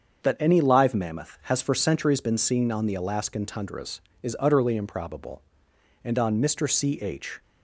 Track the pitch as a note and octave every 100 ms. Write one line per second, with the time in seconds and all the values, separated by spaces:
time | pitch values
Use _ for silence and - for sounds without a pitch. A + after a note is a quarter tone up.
0 | _ _ C3+ A#2+ D#3 F3 C#3 C3 C3+ G#2+
1 | E2+ D#2+ D#2 - - C3 - C3 - D#3+
2 | D3+ C#3 A#2 A2+ - B2 A#2+ A2 A2 F#2+
3 | F#2 G#2+ - G#2+ G2+ - G2 C#2+ - -
4 | _ _ A#2+ - C#3+ C#3+ B2 A2+ G2+ F2+
5 | E2 D2 B1+ C#2 _ _ _ _ _ _
6 | A#2 A#2 A2+ G#2+ D3 - D3 - C#3+ D3
7 | G2+ C#2 - - _ _